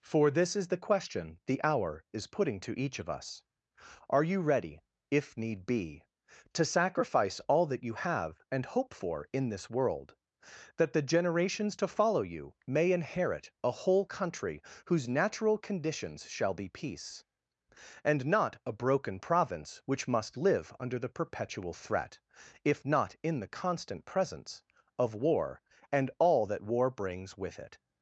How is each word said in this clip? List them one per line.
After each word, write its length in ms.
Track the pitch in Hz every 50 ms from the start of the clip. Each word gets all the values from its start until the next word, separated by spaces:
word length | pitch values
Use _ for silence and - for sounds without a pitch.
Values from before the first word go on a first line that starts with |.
For 300 | _ - - 156 147 147
this 240 | 135 165 180 175 -
is 140 | 208 190 175
the 120 | 185 175
question 580 | - - 208 190 - - - 98 82 80 87 - _
the 180 | - 127 - -
hour 400 | 151 151 123 95 80 76 80 _ _
is 220 | - 107 - - -
putting 260 | - 202 151 104 95
to 180 | - - - -
each 180 | 135 139 -
of 100 | - 85
us: 360 | 80 71 - - - - - _ _ _ _ _ _ _ _ - - - - - -
Are 140 | - 139 156
you 180 | 165 196 196
ready, 400 | 170 147 143 120 101 80 76 80 _ _ _ _ _ _
if 260 | 139 147 143 - -
need 300 | 117 113 113 110 95 90
be, 380 | - 123 113 90 78 73 69 _ _ _ _ _ _ - - _ - _
to 120 | - 165
sacrifice 720 | - - 175 175 190 185 170 - - - 127 107 95 - -
all 260 | - - 139 160 175
that 160 | 147 127 120 127
you 100 | 117 110
have 480 | - - 180 165 113 85 80 78 _ _ _
and 160 | 139 131 127
hope 300 | - - 247 - - -
for 340 | - - 87 80 73 - _
in 180 | - 135 135 117
this 200 | 104 98 - -
world, 460 | - 127 131 107 82 71 67 - - _ _ _ _ _ - - - - - - _
that 160 | - 170 156 -
the 100 | 160 147
generations 760 | 123 160 170 175 175 165 170 175 202 - - 208 208 -
to 120 | - 202 180
follow 340 | - - 214 226 208 151
you 320 | 101 87 82 78 71 71 _ _ _
may 260 | - 131 147 170 180
inherit 600 | 185 175 160 - - 180 180 127 85 73 - - _ _
a 80 | - 127
whole 360 | 120 - - 190 185 196 190
country 560 | - - - 196 170 - - - 90 76 - - - - - -
whose 200 | - 175 160 123
natural 520 | 120 123 143 175 214 - - 220 214 214 214
conditions 680 | - - 208 180 139 160 147 - - 85 76 71 -
shall 300 | - - - 113 98 95
be 160 | 92 98 90
peace, 520 | - - - 139 - - - - - - _ _ _ _ _ _ _ _ _ _ _ - - - - -
and 220 | _ 147 151 139 127
not 320 | 143 190 220 165 110 - - _
a 60 | 127
broken 480 | 113 - 123 127 139 131 - - 95 95
province 600 | - - 165 175 170 - 92 78 73 - - - _
which 220 | - 135 - -
must 300 | - 123 110 107 - -
live 340 | 123 160 196 156 95 80 - - -
under 200 | 127 123 123 120
the 100 | 127 127
perpetual 640 | _ - 165 - - - 113 - - 110 92 87 80
threat, 460 | - - - 110 90 - - - _ _ _ _ - - - - - _
if 220 | 147 147 - -
not 300 | 135 151 139 107 92 - _ -
in 160 | 165 165 127
the 80 | 98
constant 580 | - - - - 185 175 156 - - 101 80 -
presence, 560 | - - - - 139 - 69 - - - - _ _ _ _ _ _ _ -
of 160 | 123 113 107
war 440 | 104 127 165 151 98 76 67 67 - _ _ _ _ - _
and 200 | - 139 135 127 - _
all 260 | 165 180 165 123 107
that 160 | 98 104 -
war 300 | 98 107 117 120 127 131
brings 440 | 127 - 101 92 90 92 95 95 -
with 220 | - 92 87 -
it? 220 | - - - - - _ _ _ _